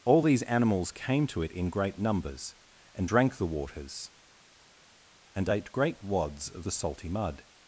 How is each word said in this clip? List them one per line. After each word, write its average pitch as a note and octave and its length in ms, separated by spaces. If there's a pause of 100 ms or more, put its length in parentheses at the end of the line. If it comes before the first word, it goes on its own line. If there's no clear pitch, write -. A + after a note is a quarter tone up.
All D3+ 200
these C#3+ 220
animals A2 480
came C#3 360
to - 140
it D#2+ 100
in F2+ 180
great G2 280
numbers, F#2 580 (400)
and F#2+ 100
drank B2 360
the F#2+ 80
waters, C#2+ 640 (1200)
and F#2 140
ate G#2 240
great C#3 320
wads D#2 460
of F2 160
the F2 80
salty D#2+ 380
mud. F2+ 360 (220)